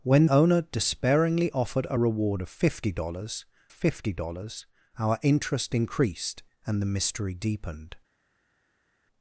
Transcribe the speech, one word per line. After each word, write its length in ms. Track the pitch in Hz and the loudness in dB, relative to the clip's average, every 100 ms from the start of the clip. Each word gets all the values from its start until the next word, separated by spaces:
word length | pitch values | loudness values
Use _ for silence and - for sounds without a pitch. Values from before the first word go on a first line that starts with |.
When 220 | 127 139 160 | 6 6 8
owner 360 | 139 170 175 | 6 6 4
despairingly 880 | 160 113 - - 127 147 165 165 170 | 0 -4 -4 0 2 2 2 0 0
offered 340 | 135 120 131 131 | -2 -2 -2 -2
a 80 | 127 | 0
reward 440 | 117 110 107 101 | 2 2 -2 -2
of 60 | 90 | -6
fifty 460 | - 165 - 107 | 0 0 0 -4
dollars 520 | 85 80 85 110 - - _ _ | -4 -6 -8 -10 -12 -14 _ _
fifty 460 | - 165 - 107 | -2 -2 0 -6
dollars, 520 | 87 82 87 107 - - _ _ - | -4 -6 -8 -12 -14 -18 _ _ -4
our 220 | 110 113 | -2 2
interest 520 | 143 143 - 135 - | 2 2 0 -4 -2
increased 720 | 120 117 - 120 85 - - - _ - | -2 -2 0 0 -2 -10 -12 -20 _ -4
and 160 | 104 | -2
the 40 | 101 | -2
mystery 480 | 98 - - 101 | -2 -4 -4 -6
deepened. 640 | 90 107 104 85 78 80 - _ _ _ _ _ _ _ _ _ _ _ _ | -4 -4 -4 -8 -10 -14 -20 _ _ _ _ _ _ _ _ _ _ _ _